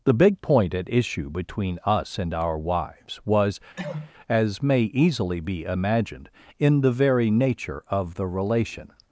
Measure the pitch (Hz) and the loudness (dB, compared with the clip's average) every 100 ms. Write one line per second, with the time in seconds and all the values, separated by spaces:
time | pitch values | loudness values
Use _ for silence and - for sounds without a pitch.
0 | - 120 190 196 - 135 92 90 90 120 | 2 6 6 4 2 4 4 -2 0 0
1 | 117 - 73 85 87 - 95 87 - 104 | 0 -6 -6 -6 -6 -4 -4 -2 0 0
2 | - - 85 82 85 78 80 87 76 - | -2 -6 -4 -2 -2 -4 -2 -4 -4 -12
3 | - - - 104 101 - - - 185 151 | -18 -12 0 2 2 -2 -16 -12 -10 -10
4 | - - - 117 110 98 139 131 110 - | -12 -20 -2 0 0 0 0 2 2 2
5 | 170 131 92 87 80 90 85 90 98 113 | 2 2 -2 -4 -4 -6 -4 -2 0 0
6 | 107 71 69 _ - _ 147 147 131 123 | -2 -8 -18 _ -20 _ 2 4 2 2
7 | 139 127 113 110 131 117 - 69 _ 98 | 2 4 2 2 2 -2 -6 -10 _ -4
8 | 90 87 95 92 98 117 110 - 78 _ | -4 -4 -4 -2 0 0 -2 -6 -18 _
9 | _ | _